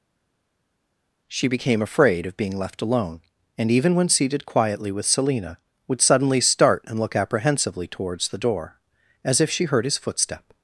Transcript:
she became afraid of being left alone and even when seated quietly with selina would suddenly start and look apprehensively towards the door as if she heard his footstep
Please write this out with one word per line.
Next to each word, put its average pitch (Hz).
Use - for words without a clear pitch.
she -
became 120
afraid 98
of 92
being 98
left 95
alone 107
and 113
even 131
when 175
seated 139
quietly 107
with 98
selina 127
would 127
suddenly 131
start 120
and 113
look 110
apprehensively 104
towards 90
the 101
door 98
as 131
if 156
she -
heard 131
his 139
footstep -